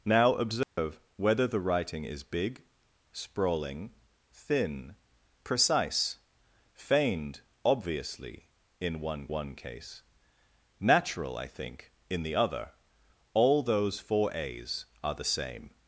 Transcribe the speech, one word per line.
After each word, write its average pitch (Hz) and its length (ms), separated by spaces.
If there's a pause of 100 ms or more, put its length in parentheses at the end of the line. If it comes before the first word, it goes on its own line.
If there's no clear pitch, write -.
Now 113 280
observe 113 640 (160)
whether 110 300
the 113 140
writing 87 460
is 71 180
big, 98 400 (480)
sprawling, 82 800 (420)
thin, 78 640 (480)
precise; - 760 (560)
feigned, 95 680 (220)
obviously, 80 880 (300)
in 82 200
one 76 280
one 73 280
case, - 480 (760)
natural, 95 600
I 64 80
think, - 460 (180)
in 85 120
the 78 120
other, 78 360 (600)
all 135 300
those 104 360
four 104 360
a's 62 500 (180)
are 76 120
the - 100
same! 64 460 (160)